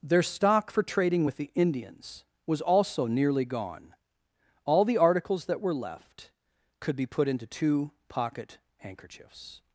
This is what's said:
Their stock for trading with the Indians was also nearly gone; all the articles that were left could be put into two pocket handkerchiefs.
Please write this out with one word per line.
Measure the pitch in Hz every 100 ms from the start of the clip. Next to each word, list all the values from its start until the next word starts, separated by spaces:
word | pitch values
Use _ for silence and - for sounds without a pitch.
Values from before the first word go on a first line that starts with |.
Their | 143 175
stock | 165 - 196 214 -
for | -
trading | 208 - 180 175
with | 147 -
the | 147 -
Indians | 175 131 98 - - - _ _ -
was | 156
also | - 185 196 - 120
nearly | 120 143 139
gone; | 123 123 98 80 76 _ _ _ _ _ _ _
all | - 160 208
the | 226
articles | 170 180 - 190 -
that | -
were | 196
left | 147 98 82 _ - - _ _ _ _ _
could | - 135
be | 131
put | - 139
into | 127 113
two | - 151 147 147 _ _
pocket | - 120 - 110 - _ _
handkerchiefs. | 101 95 - - - - - - _